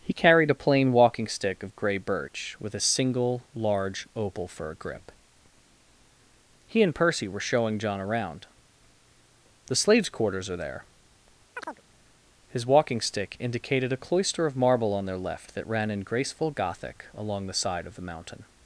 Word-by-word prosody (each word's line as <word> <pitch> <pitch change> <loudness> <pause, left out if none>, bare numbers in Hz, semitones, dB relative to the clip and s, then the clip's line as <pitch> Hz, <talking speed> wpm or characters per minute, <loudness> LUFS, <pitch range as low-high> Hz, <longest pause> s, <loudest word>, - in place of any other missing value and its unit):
He - - -4
carried 165 -2 +7
a 145 - +5
plain 135 -1 +4
walking 120 -2 +5
stick 100 -2 -4
of 95 - -12
gray 100 -2 -1
birch 95 - -6
with - - -9
a - - -6
single 125 -1 +2
large 100 -4 -2
opal 100 -5 -5
for 80 - -10
a 80 - -11
grip. - - -12 1.5
He 225 - +2
and 185 -8 +4
Percy 170 -9 +2
were 100 +1 -8
showing 115 -1 0
John 100 -2 -3
around. 110 +1 -5 1.2
"The 130 - -3
slaves' 210 - +5
quarters 95 -4 -3
are 90 - -5
there." - - -9 1.6
His 125 -2 -5
walking 135 -4 +4
stick 100 -3 -3
indicated 125 +2 -2
a 130 - -4
cloister 175 -2 +1
of 135 - -7
marble 125 -5 +3
on 100 -1 -3
their 95 -1 -5
left 90 -1 -9
that - - -8
ran 110 -1 -1
in 100 -1 -5
graceful 135 +9 -2
Gothic 140 - -6
along 105 -2 -6
the 95 - -10
side 90 -3 -1
of - - -15
the - - -16
mountain. 85 -2 -13
115 Hz, 165 wpm, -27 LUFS, 100-130 Hz, 1.6 s, carried